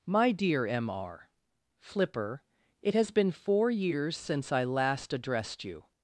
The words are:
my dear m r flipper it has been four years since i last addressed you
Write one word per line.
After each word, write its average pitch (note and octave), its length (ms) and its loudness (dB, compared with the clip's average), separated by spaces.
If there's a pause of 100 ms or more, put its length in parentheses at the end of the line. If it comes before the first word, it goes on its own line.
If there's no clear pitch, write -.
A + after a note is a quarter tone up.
my A3 240 4
dear E3+ 340 0
m A#2 240 -2
r F#2 400 -8 (480)
flipper B2+ 640 -4 (400)
it G3+ 140 0
has A3 160 4
been G3 220 4
four G#3 380 2
years E3 460 -2
since C#3+ 340 -4
i B2+ 140 2
last C3 480 0
addressed B2 540 -4
you E2 180 -10 (200)